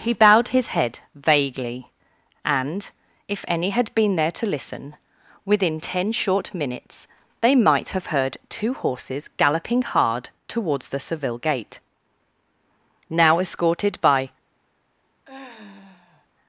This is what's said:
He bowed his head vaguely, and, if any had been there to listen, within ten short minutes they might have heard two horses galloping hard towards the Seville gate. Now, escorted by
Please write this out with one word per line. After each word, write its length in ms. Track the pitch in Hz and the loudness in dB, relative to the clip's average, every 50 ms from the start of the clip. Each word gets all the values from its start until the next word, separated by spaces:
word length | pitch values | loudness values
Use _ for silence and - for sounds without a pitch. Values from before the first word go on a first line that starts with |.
He 120 | - 226 233 | -2 -2 4
bowed 340 | - 214 208 208 233 233 | 6 8 8 8 6 4
his 220 | - - 254 247 - | 4 2 2 2 2
head 280 | - 175 135 113 - - _ _ _ | 0 0 0 0 -2 -10 _ _ _
vaguely, 760 | 151 - 160 151 147 139 139 123 - 123 120 120 127 - _ _ _ _ _ _ _ _ _ _ _ _ | -2 2 4 4 4 2 0 -4 -6 -6 -6 -6 -8 -12 _ _ _ _ _ _ _ _ _ _ _ _
and, 460 | - 147 131 131 139 165 202 - - _ _ _ _ _ _ _ | -2 -2 0 -2 -2 -4 -6 -8 -10 _ _ _ _ _ _ _
if 180 | - 208 - - | -10 -10 -8 -4
any 220 | - 170 165 170 196 | -4 -4 -2 -2 -2
had 240 | 190 233 240 - _ | -2 -2 -2 0 _
been 220 | 226 214 208 190 | 0 0 2 2
there 160 | 165 156 165 | 0 0 -2
to 160 | - - 233 | -2 -4 -4
listen, 480 | 208 160 135 - - - - 127 143 151 _ _ _ _ _ _ _ - _ _ | -2 -2 -4 -4 -6 -6 -8 -12 -14 -16 _ _ _ _ _ _ _ -20 _ _
within 340 | 190 208 180 190 165 156 156 | 0 0 2 2 -2 -2 -2
ten 320 | - - - 180 185 208 | -6 -4 -4 -2 -2 -2
short 440 | 220 - - 202 185 202 - - - | -2 -2 0 0 0 0 -2 -4 -6
minutes 520 | 175 147 127 123 131 _ _ - - - _ _ _ _ _ _ _ | -4 -4 -4 -6 -8 _ _ -8 -8 -8 _ _ _ _ _ _ _
they 120 | - 247 285 | 2 4 4
might 360 | 262 214 165 143 135 - - | 6 6 6 4 2 0 -4
have 180 | - 190 - | -6 -6 -4
heard 320 | - 165 139 131 135 - - _ _ | -2 -2 -2 -2 -2 -6 -10 _ _
two 240 | - - 208 233 262 | -8 -6 -4 -4 -4
horses 540 | - - 147 127 - - - - 147 - | -2 -4 -4 -4 -4 -6 -6 -4 -6 -6
galloping 560 | - _ - 170 147 147 170 - - 233 254 240 | -8 _ 2 2 2 2 0 -2 0 -2 -2 -2
hard 480 | - - 165 131 113 113 123 - - _ _ _ | 0 2 2 2 2 0 -2 -6 -10 _ _ _
towards 420 | - - 233 208 170 143 131 - - | -8 -6 -4 -2 -2 -2 -2 -2 -4
the 100 | - 139 | -4 -4
Seville 380 | - - 170 151 139 123 117 | -2 -4 -4 -4 -4 -6 -6
gate. 420 | 120 - 156 147 127 107 _ - - _ _ _ _ _ _ _ _ _ _ _ _ _ _ _ _ _ _ _ _ _ _ _ _ _ _ | -2 -2 -2 -2 -2 -6 _ -18 -20 _ _ _ _ _ _ _ _ _ _ _ _ _ _ _ _ _ _ _ _ _ _ _ _ _ _
Now, 260 | 160 165 165 156 160 | 2 4 4 4 4
escorted 640 | 170 185 - - - 175 165 170 - - 202 185 - | 2 0 -2 -2 2 0 0 0 2 -2 -2 -2 2
by 300 | - 151 139 131 135 131 _ _ _ _ _ _ _ _ _ _ _ _ _ _ _ _ _ _ _ - 262 269 269 254 233 220 214 202 196 196 196 196 190 185 180 180 165 147 _ _ _ _ _ | 2 2 2 2 -2 -6 _ _ _ _ _ _ _ _ _ _ _ _ _ _ _ _ _ _ _ -20 -18 -18 -18 -18 -18 -18 -20 -20 -20 -20 -20 -20 -20 _ _ _ _ _ _ _ _ _ _